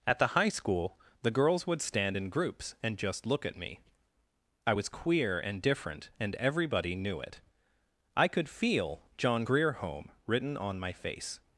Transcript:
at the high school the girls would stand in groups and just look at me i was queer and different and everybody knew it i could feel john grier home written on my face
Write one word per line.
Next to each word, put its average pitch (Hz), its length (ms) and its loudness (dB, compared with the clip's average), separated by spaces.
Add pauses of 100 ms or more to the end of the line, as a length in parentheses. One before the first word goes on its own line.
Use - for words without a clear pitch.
at 123 100 4
the 127 160 4
high 202 160 6
school 92 480 0 (240)
the 117 100 2
girls 151 360 4
would 170 140 0
stand 101 360 0
in 95 140 -2
groups - 520 -4
and 110 160 -2
just 98 300 -4
look 135 180 0
at - 120 -6
me - 240 -10 (840)
i 113 80 4
was 104 160 2
queer 135 520 0
and 101 200 -4
different 110 600 -2
and 101 160 -2
everybody 127 600 0
knew 95 240 -4
it - 220 -12 (760)
i 160 120 4
could 165 200 0
feel 123 540 0 (160)
john 117 260 2
grier 135 340 2
home 76 360 -8 (160)
written 127 300 0
on 98 240 -4
my 90 120 -4
face - 460 -8 (200)